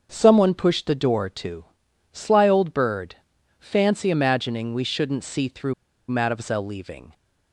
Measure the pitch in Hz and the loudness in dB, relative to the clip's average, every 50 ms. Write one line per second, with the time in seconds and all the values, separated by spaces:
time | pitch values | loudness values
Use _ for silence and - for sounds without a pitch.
0 | _ _ - - - 220 220 214 196 185 180 - - 175 170 - - - 151 135 | _ _ -6 4 6 8 8 8 4 4 2 2 0 0 0 0 -2 -4 -2 0
1 | 143 127 117 107 98 95 _ - - 92 85 82 76 _ _ _ _ _ _ _ | 0 0 0 0 -2 -6 _ -10 -10 -8 -10 -10 -14 _ _ _ _ _ _ _
2 | _ _ _ - - - 214 208 208 202 196 196 190 160 _ 139 131 117 107 98 | _ _ _ -16 0 2 4 4 6 6 4 2 0 0 _ -2 -2 0 -2 -6
3 | 92 85 - _ _ _ _ _ _ _ _ _ _ - - 208 196 202 208 - | -8 -12 -16 _ _ _ _ _ _ _ _ _ _ -2 0 2 2 2 0 0
4 | - 190 170 151 139 131 131 127 - 127 117 113 113 117 117 123 131 - - - | -2 -2 0 2 2 2 0 0 -2 -6 -6 -6 -6 -4 -4 -4 -4 -4 -4 -4
5 | 156 135 139 127 - - - 151 135 123 _ - - 135 127 _ _ _ _ _ | -4 -4 -4 -6 -8 -8 -4 -4 -4 -4 _ -8 -6 -6 -6 _ _ _ _ _
6 | _ - 123 120 117 117 117 113 117 - 117 104 98 101 104 98 92 - 80 65 | _ -4 -2 -2 0 -2 -2 -4 -4 -4 -4 -4 -4 -6 -10 -10 -12 -14 -16 -18
7 | 60 - _ _ _ _ _ _ _ _ | -18 -20 _ _ _ _ _ _ _ _